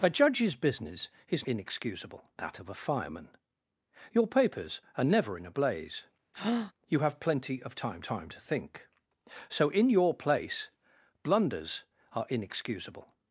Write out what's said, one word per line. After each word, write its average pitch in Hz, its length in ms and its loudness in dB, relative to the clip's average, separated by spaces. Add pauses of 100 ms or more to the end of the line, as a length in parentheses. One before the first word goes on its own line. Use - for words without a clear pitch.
A 180 60 6
judge's 240 460 4
business - 540 -2 (200)
is - 160 -2
inexcusable - 920 -6
that 85 200 -8
of 90 100 -14
a 95 60 -12
fireman; 85 640 -4 (760)
your 226 140 4
papers 110 560 0 (160)
are 131 60 2
never 143 340 2
in 87 80 -10
a 85 60 -12
blaze, 95 540 -2 (840)
you 147 120 2
have 147 200 0
plenty 131 420 -2
of - 120 -12
time 113 260 -6
time 92 280 -6
to - 120 -16
think; - 460 -6 (600)
so 147 220 2
in 208 200 4
your 180 240 6
place - 580 -2 (520)
blunders 143 640 0 (260)
are 113 180 -2
inexcusable." 95 840 -6 (180)